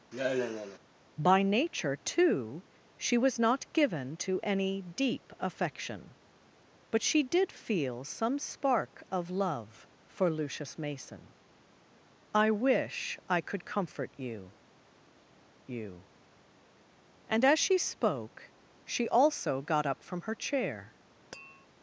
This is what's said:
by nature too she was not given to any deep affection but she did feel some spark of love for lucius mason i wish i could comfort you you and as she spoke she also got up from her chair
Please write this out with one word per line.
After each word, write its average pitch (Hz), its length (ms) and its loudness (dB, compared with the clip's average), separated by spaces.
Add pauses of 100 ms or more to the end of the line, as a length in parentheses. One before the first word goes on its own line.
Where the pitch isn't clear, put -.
(1160)
by 180 240 6
nature 196 540 0
too 160 680 0 (320)
she - 220 0
was 247 220 2
not 233 340 2
given 165 440 2
to 190 260 -2
any 196 400 0
deep 202 560 -2
affection 135 760 -6 (760)
but 226 100 2
she 302 220 2
did 359 280 2
feel 135 520 -2
some 240 340 -2
spark - 720 -2
of 175 220 -2
love 151 560 -4 (180)
for 180 240 2
lucius 151 480 -4
mason 131 560 -8 (1000)
i 214 160 6
wish 208 680 0 (100)
i 175 140 4
could - 240 -6
comfort - 500 -4
you 107 440 -8 (1040)
you 101 460 -10 (1160)
and 226 160 2
as 294 160 6
she 381 180 2
spoke - 760 -2 (320)
she - 240 -2
also 220 540 2
got 151 240 2
up 139 160 -2
from 175 200 -6
her 220 120 -4
chair 131 680 -4 (840)